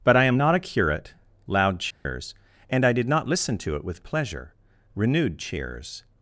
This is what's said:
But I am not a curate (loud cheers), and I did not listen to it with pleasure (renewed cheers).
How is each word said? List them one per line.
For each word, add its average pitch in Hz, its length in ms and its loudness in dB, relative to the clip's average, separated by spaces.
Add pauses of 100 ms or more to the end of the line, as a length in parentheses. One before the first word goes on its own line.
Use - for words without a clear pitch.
But 123 140 6
I 131 80 6
am 127 120 4
not 151 160 4
a 185 60 2
curate 78 520 0 (340)
(loud 98 320 2
cheers), - 560 -8 (360)
and 131 160 2
I 123 60 6
did 120 160 0
not 151 180 0
listen 131 320 -2
to 78 160 -4
it 76 100 -6
with 87 200 -8
pleasure 95 500 -8 (400)
(renewed 113 460 0
cheers). 60 640 -10 (180)